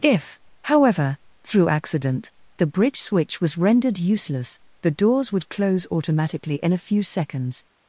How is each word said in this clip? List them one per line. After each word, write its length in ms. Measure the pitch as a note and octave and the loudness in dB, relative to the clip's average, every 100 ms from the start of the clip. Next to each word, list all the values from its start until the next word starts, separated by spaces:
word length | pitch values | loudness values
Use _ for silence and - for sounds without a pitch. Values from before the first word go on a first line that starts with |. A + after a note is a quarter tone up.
If, 380 | D4+ G3+ - - - - | 4 2 -2 -20 -20 -16
however, 560 | - D4 C4+ F3 C#3 C#3 - - | 0 4 4 2 -2 -4 -12 -20
through 260 | - G#3+ E3 | -2 2 2
accident 640 | D#3 - D#3 C3+ C3 - _ - - | 0 -2 -2 -2 -4 -6 _ -20 -2
the 80 | |
bridge 340 | D#3 F#3 B3 - | -2 2 0 0
switch 420 | - F#3+ D3+ - | 0 0 -2 -2
was 160 | E3 E3 | -4 0
rendered 400 | F#3 A#3+ B3+ F#3 | 2 4 2 -2
useless 600 | F3 G#3 - C3+ B2 - - _ | -2 -2 -2 -4 -6 -10 -14 _
the 100 | E3+ | -2
doors 400 | D3 G#3 C4 C4 | 2 2 2 0
would 180 | G3 - | -4 -4
close 360 | - G3 F#3 - | -2 0 0 -2
automatically 640 | E3 D#3 D#3 D#3 D#3 D#3 C#3+ | -4 0 0 0 -4 -4 -4
in 80 | E3 | -2
a 60 | F3+ | -2
few 260 | - G#3 | -2 -2
seconds. 640 | G3+ G3 D3+ C3+ B2+ - - _ | 0 -4 -4 -4 -6 -8 -14 _